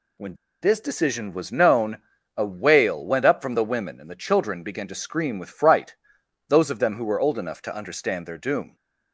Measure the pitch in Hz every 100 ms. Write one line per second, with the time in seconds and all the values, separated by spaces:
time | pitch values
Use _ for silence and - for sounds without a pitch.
0 | _ _ 98 87 _ _ 190 220 277 -
1 | 151 117 104 90 87 127 175 127 110 107
2 | _ _ _ - 104 90 127 151 107 78
3 | 82 131 135 175 135 117 110 120 92 64
4 | 78 87 - 202 107 87 87 101 101 95
5 | - 160 156 101 85 - 156 123 - _
6 | _ _ _ _ _ 147 156 113 117 104
7 | 110 101 139 113 87 76 - 104 101 -
8 | 113 90 82 82 131 143 78 _ _ _
9 | _